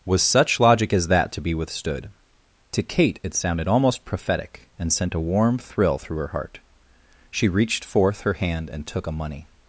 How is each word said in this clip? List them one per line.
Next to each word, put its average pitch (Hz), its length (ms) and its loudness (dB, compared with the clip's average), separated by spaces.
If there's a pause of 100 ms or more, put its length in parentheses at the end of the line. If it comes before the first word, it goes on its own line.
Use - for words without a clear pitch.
Was 92 180 2
such - 360 2
logic 117 340 6
as 87 160 2
that 90 240 4
to - 80 -8
be 82 120 -2
withstood? 78 560 -4 (640)
To - 100 -2
Kate - 400 0
it 92 140 -8
sounded 85 320 -2
almost 127 380 2
prophetic, - 640 -4 (120)
and 85 120 -2
sent 90 220 -2
a 85 60 -2
warm 104 400 2
thrill 85 400 0
through - 180 -8
her 73 120 -4
heart. - 300 -8 (720)
She - 180 0
reached 101 380 0
forth 101 360 2
her 101 120 0
hand 82 360 -4
and 76 180 -10
took - 200 -6
a 82 60 -6
money. 78 380 -8 (180)